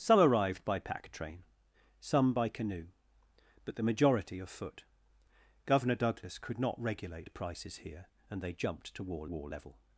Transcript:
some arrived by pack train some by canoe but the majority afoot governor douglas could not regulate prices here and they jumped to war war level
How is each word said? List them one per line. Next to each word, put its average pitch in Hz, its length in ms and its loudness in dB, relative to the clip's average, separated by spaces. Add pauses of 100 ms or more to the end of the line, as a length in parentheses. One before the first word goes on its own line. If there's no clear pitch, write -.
some 226 140 8
arrived 113 480 6
by 98 140 0
pack - 320 -8
train 82 320 -10 (560)
some 131 340 4
by 117 160 2
canoe 98 380 -6 (760)
but - 100 -8
the 113 80 -2
majority 113 560 2
afoot - 440 -12 (840)
governor 127 260 4
douglas 113 460 -2
could - 180 -8
not 123 240 -2
regulate 90 540 -8
prices 87 500 -8
here 85 220 -14 (200)
and 98 140 -8
they 90 100 -6
jumped - 440 -6
to - 80 -8
war 82 240 -6
war 78 260 -8
level 73 300 -12 (180)